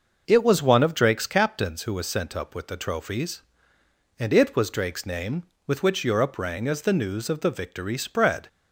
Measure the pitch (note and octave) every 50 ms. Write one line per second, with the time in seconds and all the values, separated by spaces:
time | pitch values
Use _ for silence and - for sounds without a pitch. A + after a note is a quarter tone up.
0 | _ _ _ _ _ - G#3 A#3 A3 A#3+ G3+ - C#3+ C3 A#2+ A#2+ C#3+ E3 D#3+ -
1 | B2 A2 A2 - - - - F#3+ G#3+ A3 - - G#2+ F2 D#2+ - - A#2+ G2+ F#2
2 | F2 - - G#2 E2+ D#2 - F2 D2 _ - F2 - - F#2 F2 - - E2+ E2
3 | - - G2 A2+ D#3+ F3 - - _ _ _ _ _ _ _ _ _ _ _ _
4 | _ _ _ _ A#2+ G#2+ C#3 G#3 C4+ C4 - C3 A2 - - A2 F#2+ F2+ F2+ -
5 | - G2 F2 E2+ F2 G#2 C3+ F3 - _ _ _ _ - C#3 - - F#3+ F#3+ -
6 | - B2+ G#2 G#2+ B2+ C#3 - - F#2 F2+ E2+ F2+ A2+ C3+ D3+ D3 - G#3 G3+ D#3+
7 | A2 F#2+ G2 A2 A#2 - D#3 D3+ - F3 B2+ - F2+ - _ - F2+ G2 A#2 C3
8 | - - _ A3+ A3+ D#3+ E2+ - - - _ _ _ _